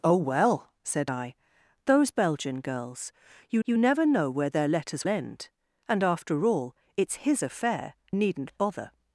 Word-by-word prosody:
"Oh 170 Hz, +2 st, +6 dB
well," 185 Hz, -, +2 dB
said 145 Hz, -3 st, -1 dB
I, 125 Hz, 0 st, -5 dB, 0.5 s
"those 275 Hz, 0 st, +6 dB
Belgian 145 Hz, -, -1 dB
girls! 125 Hz, -2 st, -7 dB, 0.4 s
You 225 Hz, -2 st, +2 dB
you 235 Hz, 0 st, +1 dB
never 270 Hz, +7 st, +5 dB
know 270 Hz, -, +3 dB
where 145 Hz, +2 st, -1 dB
their 150 Hz, -2 st, +1 dB
letters 155 Hz, 0 st, -1 dB
end. 475 Hz, -, -4 dB, 0.4 s
And 210 Hz, -4 st, +1 dB
after 170 Hz, -1 st, +1 dB
all, 130 Hz, -, 0 dB, 0.2 s
it's 195 Hz, -, 0 dB
his 285 Hz, -2 st, +1 dB
affair 235 Hz, -2 st, -3 dB, 0.2 s
needn't 190 Hz, -10 st, -1 dB
bother." 200 Hz, 0 st, -3 dB
180 Hz, 150 wpm, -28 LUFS, 140-230 Hz, 0.5 s, Oh